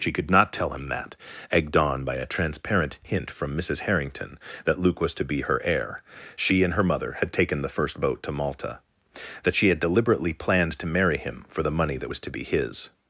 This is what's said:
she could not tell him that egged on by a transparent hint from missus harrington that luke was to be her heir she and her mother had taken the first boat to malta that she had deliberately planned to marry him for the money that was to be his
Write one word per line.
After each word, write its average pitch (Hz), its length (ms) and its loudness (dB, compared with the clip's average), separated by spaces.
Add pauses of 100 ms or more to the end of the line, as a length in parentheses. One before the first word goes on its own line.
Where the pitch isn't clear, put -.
she 85 100 -2
could 80 200 -2
not 95 200 6
tell 78 200 -2
him 67 160 -8
that 62 280 -6 (360)
egged 78 260 2
on 71 260 2
by 65 120 -4
a 65 100 -4
transparent 80 760 -2
hint 76 260 -4
from 71 260 -6
missus 76 260 -2
harrington 69 580 -2 (260)
that 78 140 2
luke 90 200 4
was 82 140 0
to - 120 -2
be 69 160 -2
her - 220 0
heir 69 380 -2 (340)
she 92 280 4
and 87 100 2
her 95 100 2
mother 69 360 0
had 92 120 0
taken 76 300 0
the 69 80 -4
first - 320 -2
boat 65 220 0
to 78 100 -6
malta 71 480 -6 (640)
that - 120 4
she 104 120 6
had 85 100 6
deliberately 90 540 4
planned 87 460 2
to - 80 -6
marry 85 320 2
him - 320 -8
for - 120 -4
the 76 100 0
money 76 260 0
that - 120 -6
was - 140 -6
to - 100 -8
be 64 140 -8
his 62 460 -2 (200)